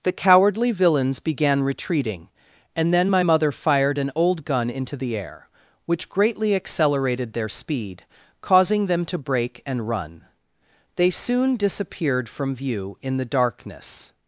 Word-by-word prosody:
The 185 - +1
cowardly 195 +6 +5
villains 150 - +2
began 145 -3 +1
retreating, 135 - -3 0.5
and 165 +1 +1
then 180 +2 +3
my 185 -2 +3
mother 160 -3 +3
fired 140 -1 +1
an 140 -1 -2
old 170 0 +1
gun 125 -5 -1
into 130 +2 -6
the 125 -4 -4
air 95 -7 -10 0.4
which 170 +1 -2
greatly 215 +1 +1
accelerated 135 - 0
their 110 -1 -3
speed, 110 - -6 0.4
causing 195 +2 +4
them 175 -1 0
to 180 +1 -3
break 125 -4 -3
and 125 -5 -4
run. 85 -8 -5 0.7
They 180 +1 +4
soon 250 +6 0
disappeared 175 - -2
from 135 +3 -4
view 110 -7 -5
in 130 0 -2
the 130 - -3
darkness. 125 -3 -4
145 Hz, 145 wpm, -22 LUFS, 125-180 Hz, 0.7 s, cowardly